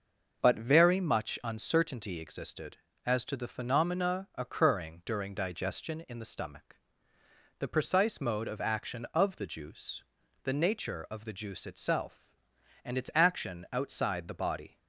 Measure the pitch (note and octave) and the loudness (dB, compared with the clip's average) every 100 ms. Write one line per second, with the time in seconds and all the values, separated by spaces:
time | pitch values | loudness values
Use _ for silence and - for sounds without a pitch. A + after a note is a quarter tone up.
0 | _ _ _ _ B2 A#2 A#2 D3+ F3 F#3+ | _ _ _ _ 4 4 4 6 6 4
1 | F3 A2+ - - A#2+ A2+ - E3 E3 A#2+ | 2 2 0 -4 -4 0 2 4 2 -4
2 | G#2 E2+ D#2+ - E2 - D2+ - _ _ | -4 -6 -6 -6 -6 -6 -10 -12 _ _
3 | - B2+ - B2 A#2+ - B2 C#3 F3 F3+ | 0 0 0 -4 -4 -6 2 2 2 0
4 | F3+ F#3 F#3+ - B2 - D#3 G2+ D#2+ E2+ | 0 -2 -6 -8 -8 2 4 4 -4 -8
5 | - G#2+ G2 G2+ F#2 F2 F#2+ - - D#3+ | -4 -2 -2 -2 -4 -2 -2 -2 -6 -8
6 | - A#2+ A2+ - D#2 C#2+ _ - _ _ | -6 -8 -6 -6 -6 -8 _ -20 _ _
7 | _ _ _ - _ _ C3+ D#3 - F#3 | _ _ _ -20 _ _ 0 2 4 4
8 | G#3+ - C3 G#2+ A2+ G#2 G#2+ A2 - A#2 | 4 2 0 0 -2 -2 0 0 -2 -8
9 | A#2+ D#3+ G3 - G2 - D2 - - - | -2 2 2 2 -6 -4 -10 -8 -8 -8
10 | _ _ _ _ - C#3 F3 A3 - E2+ | _ _ _ _ -4 2 2 0 -4 -6
11 | E2 G#2+ A2 G2+ G#2 F#2 G2 - - D3+ | -6 -8 -8 -6 -6 -4 -6 -2 0 0
12 | D#2 - _ _ _ _ _ - - B2+ | -2 -12 _ _ _ _ _ -14 -4 -4
13 | - D#3 F3 - G#2 F2 - B2 C#3 - | 0 4 4 4 -6 -6 -4 -4 0 0
14 | A2+ F2+ E2+ - F#2 D#2 D2+ _ | 2 0 -4 -2 -2 -2 -8 _